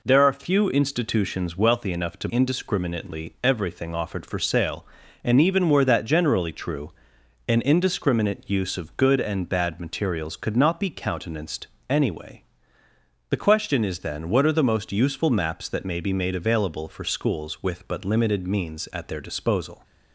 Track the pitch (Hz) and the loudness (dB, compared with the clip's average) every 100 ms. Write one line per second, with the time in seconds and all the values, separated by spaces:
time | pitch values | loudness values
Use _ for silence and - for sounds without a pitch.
0 | - 135 143 131 - 190 208 143 139 - | 4 6 6 2 0 0 2 2 0 -2
1 | 113 113 98 95 87 85 113 120 98 87 | 0 0 0 -2 -4 2 2 2 -2 -4
2 | 87 - 95 120 127 127 - 98 87 85 | -4 -4 -2 0 0 -2 -2 -2 0 -4
3 | - 80 80 _ 123 120 92 - 82 82 | -8 -8 -10 _ -2 0 -4 -4 -6 -4
4 | 82 90 - 98 - 123 85 78 - - | -4 -6 -6 -6 0 0 0 -4 -14 -20
5 | - _ - 123 175 185 175 143 127 117 | -20 _ 2 4 4 2 4 4 4 2
6 | 110 160 170 104 85 - - 73 73 _ | 2 2 4 2 0 -6 -8 -6 -8 _
7 | _ _ _ _ - 117 131 170 180 - | _ _ _ _ 0 0 4 2 2 2
8 | 147 117 107 98 - 98 92 - 78 - | 2 2 2 -2 -2 -2 0 -4 -8 2
9 | 135 135 107 98 87 92 87 85 85 - | 4 4 0 -2 0 0 0 -4 -10 -2
10 | 98 85 78 - - 107 151 165 190 - | -2 -2 -4 -4 -2 2 2 2 -6 -4
11 | 107 82 - 78 78 - - _ - 147 | -6 -4 -6 -8 -8 -12 -14 _ -2 0
12 | 127 80 - - _ _ _ _ _ _ | 2 -2 -12 -18 _ _ _ _ _ _
13 | _ _ _ - - 214 - 131 104 87 | _ _ _ 0 2 2 2 0 0 -2
14 | - 76 82 117 147 156 131 110 - 101 | -6 -6 2 4 4 4 2 2 0 0
15 | 139 - 160 110 82 82 - - 92 87 | 0 2 0 2 0 -4 -6 -6 -4 -4
16 | 92 95 92 90 98 113 98 76 80 - | -2 0 0 0 0 0 0 -4 -10 -8
17 | 82 - 117 82 78 - 92 85 - 85 | -8 -2 -2 -2 -6 -4 -4 -4 -6 -6
18 | 92 110 113 101 90 101 82 78 - 87 | 0 0 2 0 0 -2 -2 -8 -10 -10
19 | - 78 78 - - 98 85 - _ _ | -8 -8 -8 -4 0 0 -2 -14 _ _
20 | _ | _